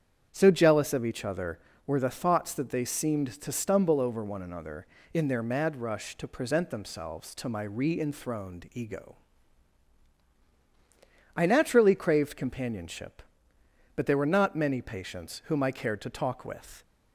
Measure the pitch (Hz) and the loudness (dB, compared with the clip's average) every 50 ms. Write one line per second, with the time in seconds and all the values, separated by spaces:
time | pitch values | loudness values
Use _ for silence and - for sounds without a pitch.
0 | _ _ _ _ _ _ _ - 190 196 175 - 170 156 151 151 139 - - 131 | _ _ _ _ _ _ _ 6 6 6 8 8 8 8 8 6 4 2 -2 -2
1 | 117 117 110 - - 104 95 92 90 85 80 - _ _ _ _ _ - 139 139 | -2 -2 -4 -4 -6 -6 -4 -4 -4 -6 -6 -8 _ _ _ _ _ -2 0 0
2 | 127 127 - - - 180 175 156 - - - - 135 113 - 127 123 - - - | 0 -2 -4 -2 0 2 2 2 0 -4 -6 -6 -6 -4 -2 -4 -2 -2 -4 -2
3 | - 156 151 147 143 123 - - - - 131 - - - 196 196 196 160 156 139 | -2 0 0 0 -2 -4 -6 -10 -10 -8 -6 -4 0 2 4 4 4 4 4 2
4 | 127 123 113 113 107 101 101 98 90 87 87 85 80 80 76 76 - _ - - | 2 0 -2 -4 -6 -6 -8 -8 -8 -8 -10 -10 -8 -8 -10 -10 -12 _ -20 -20
5 | - _ - 165 156 139 131 117 113 117 123 139 156 160 151 127 117 113 107 101 | -20 _ -4 -2 0 0 0 -2 -2 -2 -2 0 0 -2 -2 -4 -6 -6 -6 -6
6 | - - - - - 135 - - 131 113 143 165 180 175 - 110 98 - - 95 | -8 -14 -12 -12 -12 -12 -8 -8 -4 0 0 0 0 -2 -6 -8 -8 -10 -12 -10
7 | 82 80 80 82 - - - - - 131 113 107 107 101 101 117 135 160 170 175 | -10 -10 -10 -12 -12 -14 -14 -8 -6 -6 -4 -4 -6 -6 -4 -2 -2 0 0 -2
8 | 156 147 139 - - 127 117 107 98 92 90 87 - - _ 120 117 107 98 - | -4 -4 -6 -6 -6 -6 -6 -6 -8 -10 -12 -14 -16 -12 _ -10 -8 -8 -8 -12
9 | - - - _ _ _ _ _ _ _ _ _ _ _ _ _ _ _ _ _ | -12 -16 -20 _ _ _ _ _ _ _ _ _ _ _ _ _ _ _ _ _
10 | _ _ _ _ _ _ _ _ _ _ _ _ _ _ _ _ _ _ _ _ | _ _ _ _ _ _ _ _ _ _ _ _ _ _ _ _ _ _ _ _
11 | - _ _ _ _ _ _ - 170 170 226 294 214 - - 240 220 196 196 - | -20 _ _ _ _ _ _ 2 4 4 6 4 4 6 6 8 8 8 6 4
12 | - 175 156 151 143 - - - 143 123 - 131 127 120 113 95 85 82 - - | 4 4 4 4 2 0 -4 -6 -6 -6 -4 -4 -6 -4 -4 -6 -8 -10 -10 -12
13 | - - _ - - _ _ _ _ _ _ _ _ _ _ _ _ _ _ - | -12 -14 _ -20 -20 _ _ _ _ _ _ _ _ _ _ _ _ _ _ -4
14 | 147 - 143 139 143 147 180 202 196 190 - 160 156 143 135 123 - - 117 95 | 2 2 2 2 4 4 4 4 4 2 2 0 0 0 0 -2 -4 -6 -8 -8
15 | 92 - - 90 85 - - - _ - 160 143 135 135 131 - - 117 107 101 | -8 -8 -10 -10 -10 -12 -14 -16 _ -2 0 0 0 0 -2 -2 -4 -4 -4 -4
16 | - 127 - - 151 127 123 - - 107 104 - - - - - _ _ _ _ | -6 -12 -6 -4 -4 -4 -4 -6 -10 -12 -12 -12 -12 -18 -20 -20 _ _ _ _
17 | _ _ | _ _